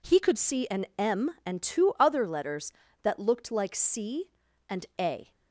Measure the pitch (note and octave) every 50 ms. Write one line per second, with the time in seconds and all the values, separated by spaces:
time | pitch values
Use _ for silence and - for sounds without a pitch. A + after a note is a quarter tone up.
0 | - - E4+ F#4+ - - B3+ - - - C#4 B3+ B3 - G3 G3 F#3+ - _ -
1 | G3+ A3 G3+ F#3+ B3 D#4+ E4+ _ _ F3+ F3+ F3+ - - - E4 F#4 G4 - -
2 | - - C#4 C#4 A3+ E3+ D#3+ D3 C#3+ D3 D3 D3+ - - _ _ _ _ _ _
3 | _ - - - G3+ A3 A#3+ A#3+ - - A#3 G#3+ G3 G3 - - - - - A3+
4 | G#3 G#3+ B3+ D#4+ F#4+ _ _ _ _ _ _ _ _ - G3 F#3 - _ _ -
5 | F#3 E3 C3+ F2+ - _ _ _ _ _